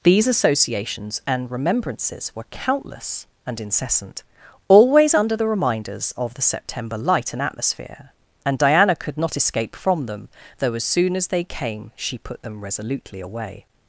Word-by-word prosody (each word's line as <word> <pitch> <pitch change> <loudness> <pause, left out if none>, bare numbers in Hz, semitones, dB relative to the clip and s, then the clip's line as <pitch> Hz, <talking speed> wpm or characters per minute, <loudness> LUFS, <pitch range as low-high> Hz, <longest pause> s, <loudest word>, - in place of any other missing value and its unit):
These 190 +5 +6
associations 115 - +1
and 125 -2 -2
remembrances 170 - -3
were - - -11
countless 270 +1 -4 0.2
and 115 -3 -6
incessant 105 -2 -1 0.4
always 265 +10 +9
under 220 +2 +3
the 220 0 -1
reminders 115 - -2
of 120 -1 -5
the 135 - -12
September 115 -3 -1
light 110 - 0
and - - -5
atmosphere; - - -3 0.3
and 140 -1 0
Diana 160 +7 +6
could 150 - -8
not 160 -1 -2
escape 115 -4 0
from 175 -9 -1
them, 105 -1 -9 0.3
though 125 -4 0
as 115 - -3
soon 180 +1 +2
as 185 - 0
they 175 -2 -1
came 110 -9 -8
she 125 - -5
put - - -13
them 105 -3 -11
resolutely 105 +1 -6
away. 100 +1 -10
130 Hz, 155 wpm, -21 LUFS, 110-180 Hz, 0.4 s, always